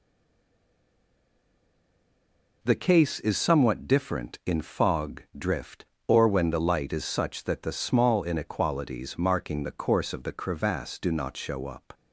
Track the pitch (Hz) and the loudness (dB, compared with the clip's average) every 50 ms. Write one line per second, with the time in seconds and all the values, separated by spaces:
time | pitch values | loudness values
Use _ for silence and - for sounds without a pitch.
0 | _ _ _ _ _ _ _ _ _ _ _ _ _ _ _ _ _ _ _ _ | _ _ _ _ _ _ _ _ _ _ _ _ _ _ _ _ _ _ _ _
1 | _ _ _ _ _ _ _ _ _ _ _ _ _ _ _ _ _ _ _ _ | _ _ _ _ _ _ _ _ _ _ _ _ _ _ _ _ _ _ _ _
2 | _ _ _ _ _ _ _ _ _ _ _ _ _ 117 117 - - - 180 170 | _ _ _ _ _ _ _ _ _ _ _ _ _ 0 0 2 4 4 6 6
3 | 151 - - - - 110 98 - - - 170 156 131 113 98 65 65 - - - | 6 4 0 -2 -2 -2 0 0 2 2 4 6 6 4 2 0 0 0 0 0
4 | - - 73 65 60 60 - - _ - 87 80 80 - - - 120 98 85 78 | 0 -4 -6 -6 -6 -8 -12 -10 _ -2 -2 -2 -2 -6 -2 0 2 2 2 0
5 | 76 76 76 - - _ - 73 69 90 87 71 69 - - _ - _ _ _ | -2 -6 -8 -14 -16 _ -12 -4 -2 -2 -2 -2 -4 -10 -18 _ -20 _ _ _
6 | _ - 113 113 113 110 98 95 85 82 80 80 82 85 87 80 71 69 82 78 | _ 4 6 6 6 6 4 2 2 2 2 2 2 2 0 0 -2 -4 -4 -6
7 | - - - - 87 73 - - - - 85 - - - - - - - - 120 | -6 -4 -2 -2 -2 -4 -4 -8 -4 -4 -4 -4 -4 -8 -6 -6 -4 0 2 2
8 | 120 123 113 104 78 85 85 80 73 _ - - 87 78 71 69 69 - 64 60 | 4 4 2 0 0 -2 -2 -4 -4 _ -4 -2 -2 -2 0 -4 -6 -6 -8 -8
9 | 65 65 - - 90 92 92 90 - - 76 73 71 71 - - - - 113 90 | -8 -8 -4 -2 0 2 2 0 -2 -4 -4 -4 -4 -6 -8 -6 -2 0 0 0
10 | 80 - - 69 65 73 - - - 98 87 78 107 107 90 73 60 - - - | 0 -2 -8 -6 -6 -8 -8 -6 -6 -6 -4 -2 -2 -2 -2 -4 -6 -10 -12 -4
11 | - 90 82 78 67 67 - - - - 71 67 67 69 64 - _ _ - _ | -2 0 0 0 -2 -4 -8 -8 -8 -6 -6 -6 -6 -8 -10 -14 _ _ -20 _
12 | _ _ | _ _